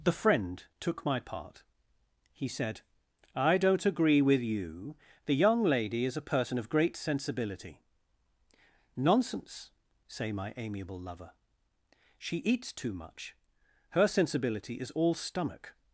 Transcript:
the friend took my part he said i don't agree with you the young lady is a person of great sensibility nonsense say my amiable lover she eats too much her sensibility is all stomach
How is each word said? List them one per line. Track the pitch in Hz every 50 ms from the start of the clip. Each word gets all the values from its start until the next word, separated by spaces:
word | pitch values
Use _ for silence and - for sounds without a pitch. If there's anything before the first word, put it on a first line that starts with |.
| -
the | 175
friend | 165 - - 220 185 123 95 87 90 - - _ _ _
took | - 170 165 - -
my | 147 135 123
part | - - - 85 76 73 _ - _ _ _ _ _ _ _ _ _ _ _ _ _ _
he | _ - 135
said | 120 - - 135 110 110 - _ _ _ _ _ _ _ _ _ _ _
i | 139 131 151 180
don't | 190 185 190 190 180 -
agree | 202 165 - 160 156 147 143
with | 139 135 139 131
you | 120 113 110 104 92 82 80 87 98 139 151 _ _ _ - _ _
the | - 143
young | 135 180 214 233 233
lady | 226 180 139 120 110 104 117 117 123
is | 131 123
a | 156
person | 143 - - 135 120 - 127
of | 123 107 -
great | - 156 165 175 -
sensibility | - - 165 143 135 - - 120 120 117 104 95 - - 87 73 _ _ _ _ _ _ _ _ _ _ _ _ _ _ _ _ _ _ _ _ _ _ _ _
nonsense | 127 131 160 202 254 240 - - - - - - - - - _ _ _ _ _ _ _
say | _ - - 120 107
my | 107 98 95 107 -
amiable | 123 113 110 101 98 95 90 95 90
lover | 90 90 87 85 90 92 _ _ _ _ _ _ _ _ _ _ _ _ _ _ _ _ _
she | _ - - 170
eats | 170 - 202 254 240 - -
too | - - - 120 95
much | 90 80 85 _ - - - - _ _ _ _ _ _ _ _ _ _ _
her | - 170 202
sensibility | 202 - 202 170 - - 135 120 123 110 104 - - 117 -
is | 127 -
all | - 156 165 170 165
stomach | - - - _ 180 180 185 - - - - _ _ _ _